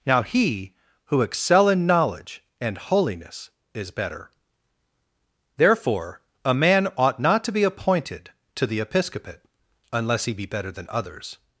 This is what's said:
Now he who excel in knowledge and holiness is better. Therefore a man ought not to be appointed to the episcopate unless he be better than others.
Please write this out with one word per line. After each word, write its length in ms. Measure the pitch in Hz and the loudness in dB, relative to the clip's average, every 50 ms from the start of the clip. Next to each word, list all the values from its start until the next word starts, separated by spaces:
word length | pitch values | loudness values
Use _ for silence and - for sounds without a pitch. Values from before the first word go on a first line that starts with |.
| _ | _
Now 180 | 139 131 123 113 | 2 2 2 2
he 520 | - - 254 240 170 113 98 95 - _ _ _ _ _ _ _ | 0 0 0 0 0 -2 -6 -10 -14 _ _ _ _ _ _ _
who 160 | _ 147 135 | _ 0 0
excel 480 | 117 104 - - - - 175 190 202 202 | 0 0 -2 -8 0 4 4 6 6 6
in 160 | 196 180 175 | 4 2 4
knowledge 580 | 175 180 170 160 117 85 - - - - - _ _ _ _ | 4 4 4 2 0 -2 -8 -14 -18 -18 -20 _ _ _ _
and 180 | 123 113 101 | -6 -6 -6
holiness 720 | - - - 180 202 185 123 92 85 - - - - - - _ _ _ _ _ | -6 -2 0 2 2 2 0 -2 -6 -12 -16 -16 -18 -18 -18 _ _ _ _ _
is 180 | 110 98 90 | -8 -8 -6
better. 400 | _ - 101 87 - - - - _ _ _ _ _ _ _ _ _ _ _ _ _ _ _ _ _ _ _ _ _ _ _ _ _ | _ -6 -6 -6 -6 -10 -16 -20 _ _ _ _ _ _ _ _ _ _ _ _ _ _ _ _ _ _ _ _ _ _ _ _ _
Therefore 640 | - 147 190 220 220 - 131 107 90 82 85 - - _ _ _ _ _ | 4 4 4 4 4 2 -2 -2 -2 -4 -8 -14 -16 _ _ _ _ _
a 100 | 135 127 | 0 2
man 340 | 135 156 175 190 196 196 185 - | 4 4 4 4 4 2 0 0
ought 220 | - 127 135 123 - | 0 0 0 2 2
not 240 | 123 156 202 220 - | 2 2 2 2 0
to 80 | - | -2
be 120 | 202 214 202 | 0 2 2
appointed 680 | 190 190 - - 196 185 170 - - 90 - - - _ _ _ _ _ | 0 0 -2 0 0 0 0 -2 -6 -12 -14 -14 -20 _ _ _ _ _
to 100 | - 139 | -4 -2
the 140 | 104 110 110 | 0 0 -4
episcopate 640 | 107 - - 185 180 - - 104 - 95 80 - _ _ _ _ _ _ _ _ _ _ - | -4 0 0 0 0 0 -8 -12 -12 -12 -18 -18 _ _ _ _ _ _ _ _ _ _ -4
unless 320 | 117 113 113 117 110 - | -4 0 0 -2 0 -2
he 80 | 123 110 | -4 -4
be 120 | 98 98 | -6 -6
better 260 | 95 - 104 95 95 | -6 -6 -6 -6 -8
than 160 | 87 95 87 - | -10 -12 -14 -6
others. 480 | 110 117 104 90 80 - - - - _ _ _ _ _ | -6 -6 -6 -6 -14 -14 -16 -18 -18 _ _ _ _ _